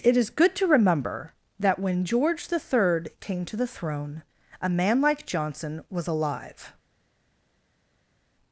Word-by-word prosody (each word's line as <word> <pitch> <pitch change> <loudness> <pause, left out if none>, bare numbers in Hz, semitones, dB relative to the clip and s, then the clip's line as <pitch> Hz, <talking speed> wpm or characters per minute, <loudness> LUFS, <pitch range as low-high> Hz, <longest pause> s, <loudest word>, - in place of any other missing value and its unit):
It 245 +1 +6
is 240 -2 +2
good 355 +4 +4
to 395 -1 +1
remember 185 - +3 0.3
that 195 -2 +3
when 185 -1 -1
George 295 - +1
the 345 - 0
Third 180 - +1
came 180 -3 -5
to 215 - -8
the 250 0 0
throne 150 -4 -7 0.4
a 185 - 0
man 190 +9 +2
like 300 0 +2
Johnson 155 -1 -5
was 175 -3 -5
alive. 155 -3 -4
185 Hz, 140 wpm, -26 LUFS, 160-250 Hz, 0.4 s, It